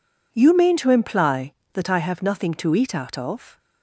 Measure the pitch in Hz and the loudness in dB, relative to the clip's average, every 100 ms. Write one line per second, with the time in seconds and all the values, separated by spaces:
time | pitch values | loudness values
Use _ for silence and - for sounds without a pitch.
0 | _ _ _ 233 277 359 349 339 254 254 | _ _ _ 4 4 6 4 2 2 2
1 | - 202 151 131 135 _ _ - 180 180 | 2 0 0 -2 -8 _ _ -8 -4 -2
2 | 160 180 190 202 175 160 170 170 262 156 | -4 -4 -4 -4 -6 -4 -2 0 0 -6
3 | 127 - 127 226 - _ _ _ | -8 -10 -8 -10 -14 _ _ _